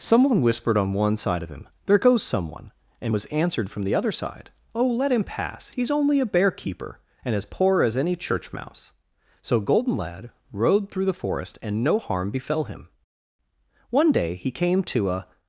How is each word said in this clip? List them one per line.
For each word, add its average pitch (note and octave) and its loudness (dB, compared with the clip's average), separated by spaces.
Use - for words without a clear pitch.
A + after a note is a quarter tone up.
Someone A#3+ 6
whispered A2+ 4
on G2 2
one G#2 2
side F2+ -2
of E2 -10
him: C#2+ -12
'There G3+ 4
goes B3 4
someone,' E2+ -4
and A2 -2
was G#2+ 0
answered D3+ 0
from G#2 -6
the G2 0
other G#3+ 0
side: - -8
'Oh, B3 0
let B3+ 0
him A#3 2
pass. - -8
He's B3 -4
only D4 2
a A#3+ -2
bear F#3+ 2
keeper, - -10
and A3 0
as G3+ -2
poor F#3+ 2
as A2+ 2
any E3 0
church - -4
mouse.' - -14
So A#2 0
golden F3+ 0
lad F#2 -8
rode E3 0
through F#3+ -2
the F#3 0
forest F2+ -6
and G#2+ -2
no D#3 0
harm F#2+ -2
befell C3+ -4
him. D#2 -12
One D4+ 4
day F2+ 0
he B2+ -4
came F3+ 0
to G2+ 0
a F#2 -4